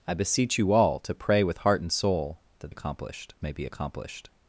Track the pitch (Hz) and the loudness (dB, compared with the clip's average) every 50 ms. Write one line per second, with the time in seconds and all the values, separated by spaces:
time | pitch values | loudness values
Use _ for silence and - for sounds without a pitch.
0 | _ - 87 82 98 - - - 127 120 - - 104 92 101 113 107 82 69 - | _ -4 -2 -2 0 0 2 2 2 2 2 2 2 4 6 6 6 4 2 -2
1 | - - - _ - - 104 104 101 87 85 - - 101 101 - 87 82 - - | -6 -8 -8 _ 2 4 4 4 4 2 0 0 2 2 2 2 0 -4 -4 0
2 | - 101 92 82 73 73 80 _ _ _ _ _ - 76 - - - 73 71 - | 0 2 2 0 -2 -4 -8 _ _ _ _ _ -16 -14 -14 -8 -6 -6 -6 -6
3 | - - - - - - - _ - 76 71 76 71 64 - - 76 71 - - | -10 -10 -10 -14 -16 -18 -12 _ -8 -6 -6 -6 -8 -8 -6 -6 -8 -6 -6 -8
4 | - - - - - - _ _ _ | -10 -10 -12 -16 -18 -20 _ _ _